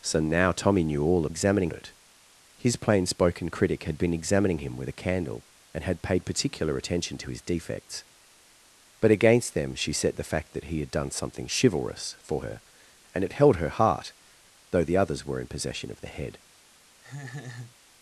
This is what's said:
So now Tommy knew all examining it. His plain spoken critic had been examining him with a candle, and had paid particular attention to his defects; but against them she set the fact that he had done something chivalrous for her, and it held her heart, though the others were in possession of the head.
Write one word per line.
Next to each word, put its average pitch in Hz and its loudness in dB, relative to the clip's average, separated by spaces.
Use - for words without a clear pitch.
So - 0
now 82 4
Tommy 98 4
knew 73 0
all 82 4
examining 92 2
it. - -14
His 120 2
plain 101 4
spoken 87 2
critic 80 0
had 76 -6
been 85 2
examining 95 2
him 65 -8
with 65 -8
a - -12
candle, 87 -4
and 78 -6
had 87 -2
paid 90 0
particular 80 -2
attention 85 -4
to - -10
his 62 -10
defects; - -6
but 110 6
against 113 6
them 69 -4
she - -4
set - 0
the - -8
fact 78 -4
that - -8
he 80 -4
had 71 -6
done 69 -2
something 62 -8
chivalrous 73 0
for - -4
her, 53 -10
and 95 -2
it 90 -6
held 143 6
her 80 -2
heart, 104 0
though 87 2
the 85 2
others 78 0
were 67 -6
in 62 -8
possession - -8
of - -14
the - -16
head. 60 -10